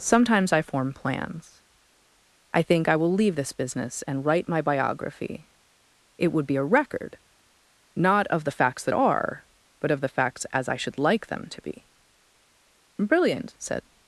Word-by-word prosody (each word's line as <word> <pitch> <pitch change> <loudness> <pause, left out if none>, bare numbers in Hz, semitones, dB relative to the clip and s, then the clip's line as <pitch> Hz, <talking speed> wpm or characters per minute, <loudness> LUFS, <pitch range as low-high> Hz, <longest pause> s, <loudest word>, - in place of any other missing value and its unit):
Sometimes 225 -5 +5
I 160 -1 +5
form 135 -3 -3
plans. 160 +6 -7 0.9
I 170 - +5
think 165 0 +2
I - - +6
will 165 +3 +2
leave 205 -2 +2
this 140 -3 -3
business 125 -2 -5
and 135 0 -4
write 155 +4 +2
my 160 -2 0
biography. 140 -3 -3 0.7
It 175 - +2
would 155 -3 -1
be 140 - 0
a 135 - +1
record, 265 - +1 0.8
not 195 +4 +4
of 165 -3 -1
the 140 - -2
facts 125 0 +1
that - - +1
are, - - +1 0.3
but 150 - -1
of 145 -2 +1
the 135 -1 -4
facts 130 -1 0
as 130 -2 -1
I - - -1
should 130 - -6
like 205 +11 +2
them - - -8
to - - -13
be." - - -12 1.1
"Brilliant," 265 - +2
said - - -5
155 Hz, 165 wpm, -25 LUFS, 135-185 Hz, 1.1 s, I